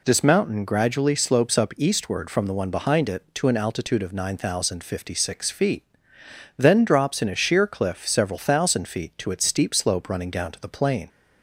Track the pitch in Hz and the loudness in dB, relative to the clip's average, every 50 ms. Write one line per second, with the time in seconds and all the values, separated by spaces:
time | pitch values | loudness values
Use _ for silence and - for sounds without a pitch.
0 | _ - 120 - - 143 160 196 - - 110 104 101 95 107 104 113 120 120 139 | _ 2 2 4 6 6 6 6 4 0 -2 -4 -2 -2 0 2 2 2 0 0
1 | 139 147 143 143 - - 131 120 120 - - - 110 - - - 139 175 208 - | 0 0 0 0 0 2 4 4 4 2 2 0 0 0 -2 -2 0 0 0 -2
2 | - - 101 87 87 - - 123 101 95 95 98 95 92 90 87 - 131 147 165 | -4 -4 -6 -6 -6 -4 -4 -2 -2 -2 -2 -2 -4 -4 -4 -2 0 0 2 2
3 | 147 107 90 92 _ _ _ - - 131 120 110 104 113 - - 117 - 123 107 | 0 0 -4 -6 _ _ _ 0 0 0 2 2 -2 -2 -4 -4 -2 -2 -2 -2
4 | 98 87 92 95 92 95 98 90 - 98 90 90 87 - 95 85 - - 101 - | -2 -4 -6 -4 -4 -4 -4 -4 -4 -4 -4 -2 -4 -4 -4 -6 -8 -8 -8 -8
5 | - - 82 - - - 98 _ - - - - 196 202 - - _ _ _ _ | -8 -8 -6 -4 -4 -4 -6 _ -8 -8 -2 0 0 0 0 -4 _ _ _ _
6 | _ _ - - - - - - - - _ - 123 147 196 226 233 - 165 139 | _ _ -20 -20 -20 -20 -20 -20 -20 -18 _ 4 6 6 8 6 6 6 4 4
7 | 139 139 - - 135 101 92 - - - 170 185 202 202 - - 107 90 85 - | 4 0 -2 -2 -2 -2 -2 -2 0 2 2 2 2 0 -2 -2 -2 -2 -2 -4
8 | - - - - 107 95 101 - - - 143 151 175 175 - - - - - 92 | -6 -2 2 2 2 0 -2 -4 0 2 2 2 2 2 0 -2 -4 -4 -6 -8
9 | 82 78 _ - - - 92 - - - - - 98 - - - - 113 95 90 | -8 -8 _ -8 -6 -6 -4 -2 -2 0 2 0 0 0 0 0 2 2 0 0
10 | - - 98 90 90 90 87 90 87 82 - - - 98 - - 139 139 135 101 | -2 -4 -4 -4 -4 -4 -4 -4 -6 -6 -8 -12 -14 -14 -4 -2 0 0 0 -2
11 | 80 - _ _ _ _ _ _ | -6 -10 _ _ _ _ _ _